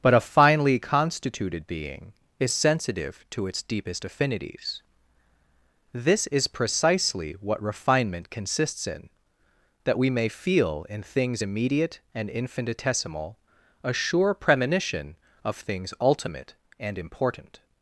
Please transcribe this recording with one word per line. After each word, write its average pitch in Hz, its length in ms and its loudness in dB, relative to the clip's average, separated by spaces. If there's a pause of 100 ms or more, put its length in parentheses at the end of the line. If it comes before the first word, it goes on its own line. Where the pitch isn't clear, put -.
But 127 120 8
a 120 60 8
finely 147 600 6
constituted 113 880 -2
being 78 460 -8 (260)
is 127 140 0
sensitive 107 800 0
to 101 140 -4
its - 160 -6
deepest 98 420 -6
affinities. - 800 -6 (1080)
This 147 360 2
is 139 200 0
precisely 113 920 0
what 101 220 -2
refinement 104 680 0
consists - 580 -4
in, 80 220 -10 (760)
that 127 140 2
we 131 120 4
may 117 180 2
feel 95 600 0
in 104 140 -8
things 123 400 -2
immediate 127 600 -2 (140)
and 110 160 -6
infinitesimal 113 1080 -4 (460)
a 123 100 -2
sure 190 400 2
premonition 127 800 0 (280)
of 107 120 -2
things 95 440 -8
ultimate 98 540 0 (240)
and 104 200 -6
important. - 600 -4 (220)